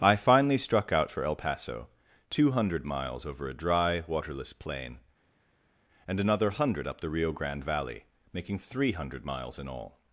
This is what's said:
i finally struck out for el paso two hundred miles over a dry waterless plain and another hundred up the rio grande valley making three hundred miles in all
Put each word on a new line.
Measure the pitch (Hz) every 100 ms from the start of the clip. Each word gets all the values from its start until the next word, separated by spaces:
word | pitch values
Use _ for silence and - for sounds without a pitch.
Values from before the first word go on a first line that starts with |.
i | 95
finally | 104 - 131 143 135
struck | - 110 -
out | 80 76
for | -
el | 69
paso | 76 78 69 - 58 58 _ _ _ _
two | - 147
hundred | 127 104 82
miles | 71 69 67 62
over | 73 67 67
a |
dry | 65 82 87 87 85 82
waterless | 78 76 67 67
plain | - - 69 64 62 _ _ _ _ _ _ _ _ _ _ -
and | 95
another | 101 107 104
hundred | 98 147 82 65
up | -
the | 80
rio | 80 80
grande | 76 71 71
valley | 71 76 65 55 _ _ _
making | 90 87 98
three | - 127 135
hundred | 90 69 65
miles | 73 65 62 65
in | 67
all | 64 50 _ _